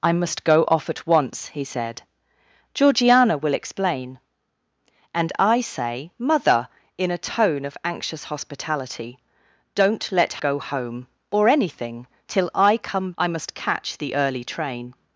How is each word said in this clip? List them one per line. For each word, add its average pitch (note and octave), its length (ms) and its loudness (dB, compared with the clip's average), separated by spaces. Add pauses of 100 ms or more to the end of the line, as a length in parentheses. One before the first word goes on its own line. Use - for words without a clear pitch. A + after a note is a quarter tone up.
"I E3 100 4
must F3 300 -2
go D#3+ 240 6
off - 220 0
at - 160 -8
once," D3+ 440 0
he C#3+ 140 -6
said. A#2 380 -6 (720)
"Georgiana B3 640 6
will C#3+ 160 0
explain. C3 680 -4 (920)
And E3 240 0
I A3+ 240 4
say, B2+ 560 -6
mother" A3 520 2 (280)
in F3+ 140 -2
a F3 60 -2
tone D#3+ 480 0
of C#3+ 180 -10
anxious E3 420 -6
hospitality C#3 920 -6 (560)
"don't G3+ 360 2
let F3+ 240 2
go C#3+ 240 -2
home, B2 480 -6 (220)
or G#3 180 4
anything, B2 580 -2 (220)
till F3+ 260 0
I G3+ 240 4
come. F#3 400 -4
I F3 100 0
must E3 280 -6
catch - 420 -6
the - 180 -6
early C3+ 280 0
train." B2 520 -8 (200)